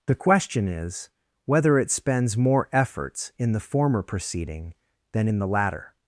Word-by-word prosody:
The 135 - +3
question 170 - +2
is, 85 0 -7 0.4
whether 150 +1 +5
it 130 - +1
spends 125 -5 +1
more 130 +3 +3
efforts 105 - -2
in 120 -2 -1
the 110 - -1
former 140 -1 0
proceeding 85 -3 -7 0.4
than 110 -1 0
in 105 -2 0
the 100 - -2
latter? 100 0 -2
110 Hz, 160 wpm, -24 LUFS, 95-135 Hz, 0.4 s, whether